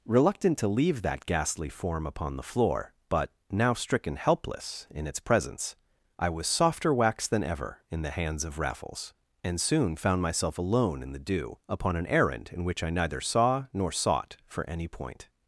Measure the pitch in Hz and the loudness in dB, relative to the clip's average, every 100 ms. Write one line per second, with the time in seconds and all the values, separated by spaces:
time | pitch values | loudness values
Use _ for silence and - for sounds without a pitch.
0 | - 120 160 - 190 151 107 107 165 135 | 6 6 6 4 2 4 2 4 2 2
1 | 90 67 - 85 76 - 76 - 90 80 | -2 -4 0 0 0 -4 -6 -4 -2 -2
2 | 78 - 76 67 - 123 110 58 - _ | -4 -4 -4 -6 -4 2 2 2 -4 _
3 | _ 82 69 _ _ 98 120 117 - 127 | _ 0 0 _ _ 2 2 0 0 0
4 | - 71 - 165 - - - - - 71 | 0 0 2 2 -2 -10 -10 -14 -10 -6
5 | 76 - - 117 67 - - - _ _ | -6 -6 2 2 2 -8 -10 -10 _ _
6 | _ - 87 82 - - 165 - 165 127 | _ -4 -2 0 -2 4 2 4 0 4
7 | 110 - - 110 78 78 64 - _ 82 | 2 2 -2 0 0 -2 -6 -10 _ -4
8 | 78 92 80 78 80 73 71 - - - | -4 -2 -2 -2 -6 -4 -4 -4 -10 -12
9 | - _ _ _ 90 87 - 156 104 78 | -12 _ _ _ -4 -2 2 2 2 2
10 | 101 92 87 - 85 85 90 120 110 69 | 2 2 0 0 -2 -2 2 2 2 0
11 | 64 69 73 92 60 - - 92 95 85 | -8 -10 -2 -2 -2 -10 -8 -2 0 0
12 | 87 160 98 62 - - 87 87 82 87 | 2 2 2 0 -8 -4 -4 -2 -2 0
13 | 82 67 - 117 120 131 135 98 87 - | 0 -2 0 2 4 2 -4 -4 -2 0
14 | 110 71 - - _ - - 82 82 - | 0 0 -4 -18 _ -8 -6 -6 -8 -8
15 | 64 - - _ | -12 -12 -20 _